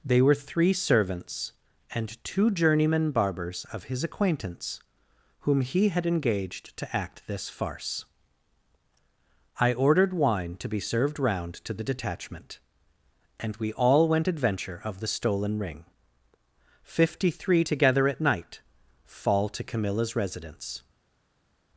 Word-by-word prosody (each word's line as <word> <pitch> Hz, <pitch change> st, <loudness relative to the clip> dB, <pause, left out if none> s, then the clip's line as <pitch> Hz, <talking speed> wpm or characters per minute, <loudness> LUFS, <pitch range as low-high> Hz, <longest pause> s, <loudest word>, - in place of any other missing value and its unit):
They 125 Hz, -3 st, +5 dB
were 145 Hz, +3 st, +7 dB
three 170 Hz, +6 st, +2 dB
servants 105 Hz, -, 0 dB, 0.4 s
and 115 Hz, 0 st, -5 dB
two 210 Hz, +4 st, +2 dB
journeymen 160 Hz, -3 st, +3 dB
barbers 95 Hz, -7 st, -1 dB
of 110 Hz, -5 st, -8 dB
his 130 Hz, +2 st, -4 dB
acquaintance, 160 Hz, -, -2 dB, 0.6 s
whom 140 Hz, -2 st, +3 dB
he 180 Hz, +12 st, +2 dB
had 175 Hz, -2 st, -1 dB
engaged 115 Hz, -, -2 dB
to -, -, -3 dB
act -, -, -7 dB
this -, -, -5 dB
farce. -, -, -5 dB, 1.5 s
I 125 Hz, 0 st, +4 dB
ordered 155 Hz, +10 st, +5 dB
wine 105 Hz, -, +1 dB
to -, -, -6 dB
be 105 Hz, -1 st, -2 dB
served 130 Hz, +10 st, -1 dB
round 95 Hz, -10 st, -1 dB
to 110 Hz, -, -4 dB
the 110 Hz, -, -6 dB
detachment, 130 Hz, +1 st, -6 dB, 0.8 s
and 110 Hz, -2 st, -5 dB
we 110 Hz, -1 st, -3 dB
all 135 Hz, +7 st, +6 dB
went 160 Hz, +2 st, +2 dB
ADVENTURE 110 Hz, -, -1 dB
OF 105 Hz, -3 st, -6 dB
THE 110 Hz, -, -5 dB
STOLEN 105 Hz, -1 st, 0 dB
RING. 85 Hz, -5 st, -7 dB, 1.0 s
Fifty 165 Hz, +3 st, +1 dB
three 175 Hz, 0 st, +3 dB
together 135 Hz, -4 st, +4 dB
at 140 Hz, -, -3 dB
night 100 Hz, -, 0 dB, 0.4 s
fall 100 Hz, 0 st, 0 dB
to 105 Hz, -, -6 dB
Camilla's 110 Hz, +1 st, -2 dB
residence. 90 Hz, -7 st, -5 dB
125 Hz, 130 wpm, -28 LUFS, 100-155 Hz, 1.5 s, were